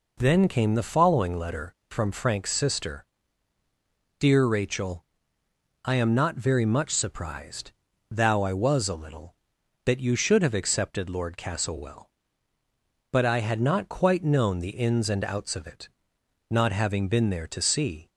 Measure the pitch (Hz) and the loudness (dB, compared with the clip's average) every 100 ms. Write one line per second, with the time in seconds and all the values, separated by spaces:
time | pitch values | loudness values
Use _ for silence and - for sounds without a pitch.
0 | _ _ 123 175 190 - 107 110 110 156 | _ _ 2 4 4 2 2 0 0 4
1 | 180 147 90 87 85 82 85 _ _ - | 4 4 0 -2 -6 -8 -10 _ _ -2
2 | 104 - 127 104 - - 143 - 80 71 | -2 0 -2 -2 -4 -2 -2 -2 -8 -10
3 | _ _ _ _ _ _ _ _ _ _ | _ _ _ _ _ _ _ _ _ _
4 | _ _ 143 139 127 107 98 - 95 87 | _ _ 4 6 4 0 -2 -4 -6 -8
5 | _ _ _ _ _ _ _ _ - 127 | _ _ _ _ _ _ _ _ -2 2
6 | 113 117 143 - 131 131 113 123 156 - | 4 2 2 0 0 2 2 0 0 -2
7 | 101 - 82 71 71 - - _ _ _ | -4 -6 -10 -10 -12 -16 -18 _ _ _
8 | _ 107 113 107 98 95 123 147 95 82 | _ 2 4 4 0 0 0 0 -2 -6
9 | 78 78 82 _ _ _ _ _ - 127 | -10 -16 -18 _ _ _ _ _ -2 0
10 | 123 120 - 214 160 104 - - 101 - | 0 0 4 4 4 0 -2 -2 -2 -4
11 | 92 90 85 87 - 85 - 76 69 - | -4 -4 -6 -8 -10 -6 -6 -6 -10 -16
12 | - _ _ _ _ _ _ _ _ _ | -20 _ _ _ _ _ _ _ _ _
13 | _ 127 123 120 110 110 127 190 202 - | _ 0 2 0 -2 0 0 0 -4 0
14 | 185 185 156 143 107 90 87 - 120 117 | 2 2 2 2 2 0 -4 -2 0 2
15 | 110 101 98 101 - - - - - _ | 0 -2 -2 -4 -6 -10 -10 -18 -20 _
16 | _ _ _ _ _ 113 117 98 110 98 | _ _ _ _ _ 0 2 0 0 0
17 | 98 117 113 87 - - - - 143 80 | 0 2 2 -2 -6 -4 -2 -2 -4 -6
18 | - | -16